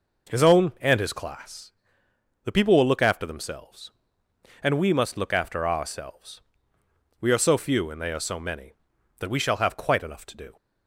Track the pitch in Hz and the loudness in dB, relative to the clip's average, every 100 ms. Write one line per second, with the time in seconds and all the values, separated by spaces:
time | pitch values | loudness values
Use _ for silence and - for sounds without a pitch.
0 | _ _ _ 120 160 180 180 - 131 120 | _ _ _ 2 6 6 4 -2 0 2
1 | 95 - 76 - - - - _ _ _ | 0 -6 -12 -14 -18 -20 -20 _ _ _
2 | _ _ _ _ - 190 208 170 127 131 | _ _ _ _ -2 0 6 6 6 4
3 | 117 - 82 78 - 73 - - - _ | 2 2 -6 -10 -10 -12 -16 -20 -20 _
4 | _ _ _ _ _ - 143 143 190 147 | _ _ _ _ _ -6 -2 0 2 2
5 | 117 104 95 95 80 85 85 82 76 - | 0 -4 -2 -2 -2 -4 -2 -2 -4 -10
6 | 69 _ - - _ _ _ _ _ _ | -14 _ -20 -20 _ _ _ _ _ _
7 | _ _ 120 120 - 143 - 127 80 78 | _ _ 0 2 4 2 2 -2 -2 -6
8 | 82 78 - 85 85 78 65 _ _ _ | -6 -6 -6 -6 -6 -8 -12 _ _ _
9 | _ _ 92 135 - 104 104 - - 127 | _ _ -6 -4 -2 0 0 -2 -2 -2
10 | 80 73 - - 67 _ _ _ | -2 -14 -18 -18 -18 _ _ _